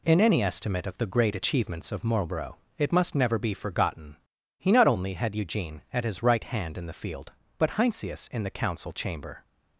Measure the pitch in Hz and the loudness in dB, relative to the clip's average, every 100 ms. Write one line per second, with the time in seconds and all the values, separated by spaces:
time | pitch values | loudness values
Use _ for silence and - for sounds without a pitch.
0 | - 165 226 160 98 - 107 92 92 - | 4 6 6 4 2 0 -2 -2 -4 -4
1 | 104 120 113 95 - 139 107 82 - 98 | -2 2 2 0 0 0 -2 -4 -6 -4
2 | 113 113 82 85 67 - _ - 147 175 | 0 0 0 -4 -6 -12 _ -4 0 2
3 | 175 143 120 110 110 98 104 90 90 - | 2 2 2 2 -2 -2 -4 2 0 0
4 | 76 73 _ _ _ _ 185 240 190 104 | -16 -18 _ _ _ _ 4 6 6 4
5 | 95 85 113 104 95 110 82 78 _ 123 | 0 -2 -2 -2 -2 -4 -4 -10 _ -4
6 | 117 95 120 117 - 117 82 78 85 - | -2 2 2 2 0 -4 -4 -6 -8 -8
7 | 101 73 69 _ _ _ 156 - 247 - | -8 -8 -12 _ _ _ 0 2 0 0
8 | 95 76 - 120 98 - 104 85 87 - | -4 -6 -6 -4 -4 -2 -2 -2 -6 -4
9 | 101 80 73 - _ _ _ | -6 -6 -8 -14 _ _ _